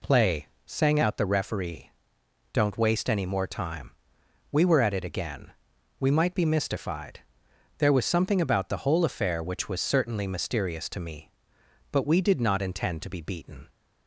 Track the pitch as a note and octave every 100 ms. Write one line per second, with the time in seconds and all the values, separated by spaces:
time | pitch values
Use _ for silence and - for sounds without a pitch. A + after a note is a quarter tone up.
0 | - C3 G#2 D#2 - _ - - D3+ D3+
1 | A2 - G2 G2 - G#2 F2 E2 - _
2 | _ _ _ _ _ - G#2 G2 A2+ A2
3 | - G#2 F#2 F#2+ F#2+ - E2+ D#2+ B1 _
4 | _ _ _ _ _ C#3+ F3+ D#3 A2 F#2+
5 | F2 F#2 E2 C#2+ - - _ _ _ _
6 | C3+ D3 F3 F3+ D#3+ D#3 - - - D#2
7 | D2 - _ _ _ _ _ _ D3 C#3
8 | - F3 F#3 F#3+ C#3+ G#2+ - F#2+ C#3 E3
9 | E3 - F#2+ E2 E2+ F2+ - F#2 - C#3
10 | A#2+ A2 G2 F#2 - A#2 F#2+ D#2+ - G2
11 | E2+ D#2 - _ _ _ _ _ _ C#3+
12 | B2+ F3 F#3+ D#3+ A#2 G2 F#2+ - G2+ E2
13 | F#2 F2 D#2+ F2 - C#2+ C#2 _ _ _